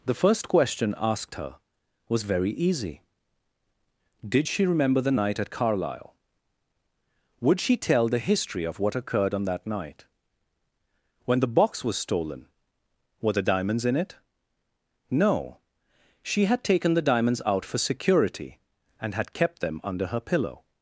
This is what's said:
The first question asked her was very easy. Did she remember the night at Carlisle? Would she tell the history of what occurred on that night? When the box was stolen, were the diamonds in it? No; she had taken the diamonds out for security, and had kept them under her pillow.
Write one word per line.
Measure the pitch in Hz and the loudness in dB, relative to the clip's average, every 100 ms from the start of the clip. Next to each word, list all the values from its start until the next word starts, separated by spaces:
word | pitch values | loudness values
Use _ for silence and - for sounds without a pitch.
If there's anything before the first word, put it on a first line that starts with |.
The | - | -4
first | 123 185 226 - | 2 2 2 2
question | 175 127 - 107 - | 4 4 0 -2 0
asked | 110 107 - | -2 -2 -6
her | - 69 - _ _ _ _ _ | -10 -10 -12 _ _ _ _ _
was | 117 | -2
very | 101 92 95 | 0 0 0
easy. | - 175 160 95 73 _ _ _ _ _ _ _ _ _ _ _ _ 104 | 0 -2 0 -6 -10 _ _ _ _ _ _ _ _ _ _ _ _ 0
Did | 120 156 | 0 0
she | - | 0
remember | 185 165 135 131 | 2 4 4 2
the | 131 | 2
night | 127 104 104 | 2 0 -2
at | 104 | -6
Carlisle? | - 117 104 78 62 - _ _ _ _ _ _ _ _ _ _ _ _ _ | -2 0 0 -4 -8 -16 _ _ _ _ _ _ _ _ _ _ _ _ _
Would | 120 180 | 2 2
she | - 247 | 2 0
tell | - 131 117 | 2 2 2
the | 120 | 0
history | 127 202 - 92 | 0 -2 -2 -4
of | 82 80 | -4 -2
what | 101 | -2
occurred | 127 - 113 98 | -2 -2 0 0
on | 98 | 0
that | 98 90 - | -2 -4 -4
night? | 107 76 - _ _ _ _ _ _ _ _ _ _ _ _ | -6 -8 -14 _ _ _ _ _ _ _ _ _ _ _ _
When | - 123 | -2 0
the | 123 | 2
box | 117 220 - | 2 2 0
was | 120 - | -6 -6
stolen, | - 95 78 69 65 _ _ _ _ _ _ _ | -2 -2 -2 -8 -14 _ _ _ _ _ _ _
were | 110 | 0
the | 101 | 0
diamonds | 95 95 98 113 | 2 0 0 -2
in | 120 135 | 0 -2
it? | 190 - _ _ _ _ _ _ _ _ _ | -4 -12 _ _ _ _ _ _ _ _ _
No; | 131 208 113 65 - _ _ _ _ _ _ | 0 2 0 -4 -16 _ _ _ _ _ _
she | - - | -6 0
had | 196 247 | 2 0
taken | - 180 170 | 2 2 4
the | 165 143 | 2 2
diamonds | 120 117 120 | 2 2 0
out | - 98 | 0 0
for | - 123 | -2 -6
security, | - 127 - 185 104 - 67 - _ _ _ _ | -4 -2 2 4 2 -2 -14 -14 _ _ _ _
and | 110 101 | -6 -4
had | - | -6
kept | - 170 _ | -2 -2 _
them | 82 80 | -6 -4
under | 101 92 92 | -6 -4 -4
her | 117 | -4
pillow. | - 175 87 62 _ _ | -2 -2 -2 -8 _ _